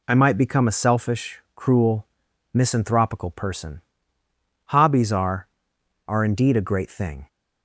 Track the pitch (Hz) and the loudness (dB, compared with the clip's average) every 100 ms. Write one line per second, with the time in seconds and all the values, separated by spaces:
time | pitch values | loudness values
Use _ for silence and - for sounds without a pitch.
0 | - 127 139 104 131 139 120 - 123 120 | 2 2 4 2 0 2 0 0 0 0
1 | - 120 - - _ - - 123 113 110 | -2 -6 -8 -18 _ -6 2 2 2 0
2 | - _ _ _ _ 120 127 117 104 117 | -8 _ _ _ _ -2 0 -2 0 0
3 | 113 - 90 - 98 90 80 76 _ _ | 0 -4 -10 -8 -8 -8 -12 -14 _ _
4 | _ _ _ _ _ _ _ 143 156 135 | _ _ _ _ _ _ _ 2 4 2
5 | 110 101 92 95 - _ _ _ _ _ | 0 0 -2 -4 -10 _ _ _ _ _
6 | - 107 107 101 131 117 92 98 - - | -6 -2 0 2 2 2 0 -4 -6 -8
7 | 92 69 69 _ _ _ | -8 -8 -18 _ _ _